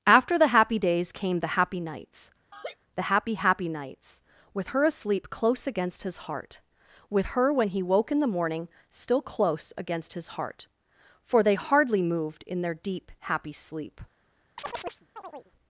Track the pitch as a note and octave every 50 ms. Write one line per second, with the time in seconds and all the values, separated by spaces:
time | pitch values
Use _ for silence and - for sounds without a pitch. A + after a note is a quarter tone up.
0 | _ G#3 G#3+ B3 B3+ - F4 E4 D#4 C4 A3 A3+ A3 - A#3 G#3+ G3 F3 E3+ E3+
1 | F3 - - - G3 F#3 F3+ E3+ E3+ D#3+ - F#3 F3+ - G3+ F3+ E3+ D#3+ D3 G#2
2 | - _ - - - - _ _ _ _ - - - - - _ _ _ _ -
3 | - - G3 G#3 - A3+ A3 E3 F3 F#3+ F#3+ - F#3 E3 D#3+ D3+ C#3 C3 - _
4 | - - - - _ _ _ _ _ _ _ G3 F#3 - - C4 C#4+ D#4+ D4+ -
5 | - G#3 G3+ F#3+ - - - - A3+ A3+ B3+ - - C#4 G#3+ F#3 F3+ F3+ - -
6 | - F#3+ E3+ - - - D3+ C3 - _ - - _ _ _ _ _ _ - -
7 | _ _ G#3 G3 F#3+ - - B3+ B3 C#4 D4+ C4 A3+ G3+ F3 G3 F#3 F3 F#3 G3+
8 | A3+ - D4 D4 D4 B3 F#3+ F3 E3+ D#3+ D#3+ D#3+ E3 - _ - _ _ - -
9 | - - A#3+ C#4 - - - - G#3 F3 D3+ D#3 - - - - F3 - E3+ E3
10 | D#3+ - - F3 E3+ - - - D3 - - - - _ _ _ _ _ _ _
11 | _ _ _ _ _ - - A#3 G3+ G#3 G3+ F#3 - - C#4 C#4+ D4+ B3 A3 G3
12 | F3+ E3+ E3+ E3 D#3 D#3 D#3 - - - F3+ F3+ F3 E3+ E3 D#3+ - G3 F#3+ F3
13 | _ - - _ - - E3+ D#3 - D3+ D3 - - - D#3 D#3+ C#3+ - _ -
14 | - _ _ _ _ _ _ _ _ _ _ - - - A#4+ - - E4+ - -
15 | E4 _ _ A4 - E4+ D4+ C4+ G3 F#3+ _ _ _